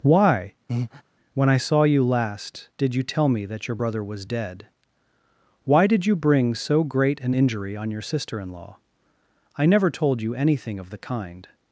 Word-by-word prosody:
Why, 145 - +4 0.8
when 135 -1 +2
I 135 - +5
saw 150 +2 +3
you 145 -3 +4
last, 115 -5 -3
did 135 -3 -1
you 130 0 -1
tell 150 +2 +1
me 110 -5 0
that 110 +3 -9
your 120 - -4
brother 115 -1 -3
was 100 -1 -9
dead? 105 -1 -7 1.0
Why 155 +8 +5
did 220 -4 +2
you 215 -1 +3
bring 145 -7 +3
so 150 +7 +1
great 135 0 0
an 125 0 -1
injury 110 -6 0
on 110 +1 -6
your 110 0 -7
sister 135 -6 -5
in 95 -1 -10
law?" 85 -1 -16 0.8
"I 145 +2 +2
never 195 0 +5
told 140 -6 -1
you 115 +2 -4
anything 130 -8 -1
of 90 +1 -15
the 105 - -11
kind." 95 -7 -9
125 Hz, 185 wpm, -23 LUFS, 105-145 Hz, 1.0 s, I